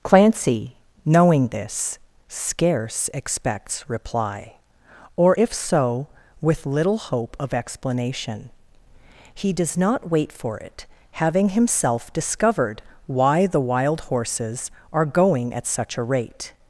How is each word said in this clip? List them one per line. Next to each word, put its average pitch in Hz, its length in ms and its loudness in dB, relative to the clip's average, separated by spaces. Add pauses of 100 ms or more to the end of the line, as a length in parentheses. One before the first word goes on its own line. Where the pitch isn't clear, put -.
Clancy, 165 720 4 (300)
knowing 156 440 6
this, - 500 -8 (280)
scarce - 840 -2
expects - 760 -6
reply; 110 680 -6 (640)
or, 175 220 6
if 226 160 2
so, 131 540 -2 (340)
with 156 260 0
little 165 320 0
hope 120 420 -4
of 135 140 -4
explanation. 123 960 -6 (840)
He 196 180 -2
does 170 240 -2
not 190 340 0
wait 156 220 0
for - 260 -8
it, - 280 -18 (260)
having 180 380 2
himself 185 600 0
discovered 156 720 -2 (240)
why 139 400 4
the 175 140 2
wild 131 420 0
horses 117 680 -4 (220)
are 160 140 2
going 143 480 2
at 120 120 -6
such - 300 -4
a 123 60 -4
rate. 120 500 -4 (180)